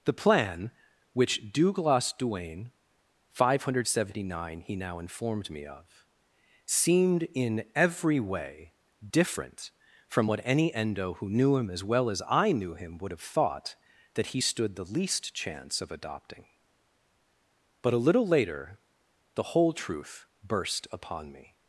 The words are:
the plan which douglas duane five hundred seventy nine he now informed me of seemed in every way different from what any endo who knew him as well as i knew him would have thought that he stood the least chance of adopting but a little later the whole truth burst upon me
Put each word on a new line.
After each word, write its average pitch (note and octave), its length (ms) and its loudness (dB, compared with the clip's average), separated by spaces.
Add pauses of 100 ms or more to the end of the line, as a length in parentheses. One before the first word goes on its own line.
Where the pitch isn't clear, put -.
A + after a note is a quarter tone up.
the C#3+ 80 2
plan A2 580 2 (420)
which A#2+ 380 0
douglas D#3 640 2
duane G2 540 -4 (580)
five C3 340 2
hundred B2+ 240 0
seventy G2+ 480 -2
nine E2 260 -8
he G#2 140 -6
now F2+ 240 -6
informed G#2 500 -6
me D2+ 160 -8
of D2 400 -18 (600)
seemed F3+ 580 4 (100)
in A2+ 400 0
every D#3+ 460 2
way D#2+ 540 -6 (380)
different - 600 0 (360)
from A2 220 2
what G#2+ 180 2
any D3+ 280 2
endo G2 420 -2
who G2+ 220 -4
knew C3+ 200 6
him A#2 120 0
as F2+ 140 -6
well A#2 260 2
as G2 200 -4
i F3+ 240 4
knew F#2 220 -2
him E2+ 240 -10
would F#2 120 -8
have - 240 -12
thought E2 400 0 (400)
that A2 120 -2
he C3 140 -4
stood A2 360 -2
the F#2 180 -10
least F3+ 400 -4
chance C#2+ 480 -8
of F#2 100 -8
adopting D2+ 560 -12 (1300)
but A#2+ 140 2
a A#2+ 100 2
little G#3 220 6
later F#2 520 0 (580)
the - 160 -2
whole E3 200 4
truth - 540 -10 (160)
burst F#2+ 480 -4
upon D#2 420 -10
me - 240 -20 (120)